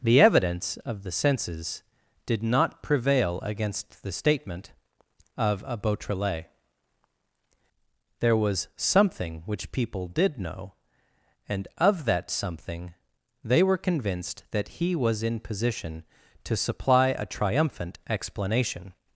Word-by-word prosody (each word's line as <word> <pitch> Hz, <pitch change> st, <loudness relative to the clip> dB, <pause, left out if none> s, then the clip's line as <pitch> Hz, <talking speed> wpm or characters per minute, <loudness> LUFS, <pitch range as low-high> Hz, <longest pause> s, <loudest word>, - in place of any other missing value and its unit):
The 120 Hz, +1 st, +7 dB
evidence 90 Hz, -, +5 dB
of 110 Hz, -6 st, -6 dB
the 95 Hz, -, -7 dB
senses 85 Hz, -, 0 dB, 0.4 s
did 115 Hz, -2 st, -1 dB
not 120 Hz, +3 st, +2 dB
prevail 130 Hz, -10 st, +2 dB
against 105 Hz, 0 st, -4 dB
the 100 Hz, -, -5 dB
statement 95 Hz, -, -1 dB, 0.7 s
of 105 Hz, -3 st, 0 dB
a 120 Hz, -3 st, -3 dB
Beautrelet. 100 Hz, -5 st, -2 dB, 1.7 s
There 115 Hz, -1 st, +4 dB
was 105 Hz, -4 st, 0 dB
something 90 Hz, -, +2 dB
which 105 Hz, 0 st, -5 dB
people 105 Hz, -7 st, -3 dB
did 150 Hz, -, +1 dB
know, 90 Hz, +1 st, -8 dB, 0.7 s
and 100 Hz, -1 st, -4 dB
of 180 Hz, -4 st, +4 dB
that 90 Hz, -5 st, 0 dB
something 85 Hz, -1 st, -5 dB, 0.5 s
they 125 Hz, +10 st, +5 dB
were 190 Hz, 0 st, +4 dB
convinced 105 Hz, -, -3 dB
that 105 Hz, -1 st, -1 dB
he 175 Hz, +1 st, -2 dB
was 115 Hz, -7 st, 0 dB
in 115 Hz, 0 st, -1 dB
position 105 Hz, -8 st, -4 dB, 0.4 s
to -, -, -1 dB
supply 130 Hz, 0 st, +4 dB
a 120 Hz, -5 st, -2 dB
triumphant 105 Hz, -, -1 dB
explanation. 100 Hz, -3 st, -2 dB
105 Hz, 120 wpm, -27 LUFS, 90-130 Hz, 1.7 s, The